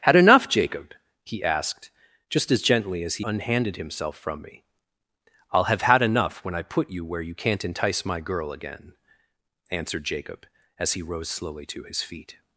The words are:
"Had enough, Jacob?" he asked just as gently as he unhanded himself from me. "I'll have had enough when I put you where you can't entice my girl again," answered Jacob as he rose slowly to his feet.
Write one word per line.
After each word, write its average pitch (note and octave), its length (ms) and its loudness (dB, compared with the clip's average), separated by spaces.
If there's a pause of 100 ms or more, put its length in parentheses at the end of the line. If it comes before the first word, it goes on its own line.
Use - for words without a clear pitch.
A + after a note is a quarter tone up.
"Had - 140 6
enough, G#3 340 10
Jacob?" D2+ 440 0 (320)
he G2 180 -8
asked - 480 -2 (380)
just - 220 0
as A#2+ 120 4
gently G2 400 2
as E2+ 120 -4
he F#2+ 100 -6
unhanded G#2+ 540 -2
himself D#2 420 -6
from D2+ 240 -8
me. - 220 -20 (880)
"I'll F#2 140 2
have A2 160 0
had B2 220 6
enough A2 420 0
when F2+ 100 -4
I E2+ 80 -4
put - 260 -2
you F2 160 -6
where E2 180 -6
you E2+ 120 -8
can't G#2+ 300 -2
entice F#2+ 400 -2
my F2 160 -4
girl D#2+ 320 -4
again," D2+ 420 -14 (760)
answered D#2+ 340 -6
Jacob C#2+ 420 -8 (320)
as E2+ 140 -2
he F#2 100 -6
rose E2 260 -6
slowly D2+ 380 -10
to - 160 -12
his - 180 -8
feet. - 360 -14 (200)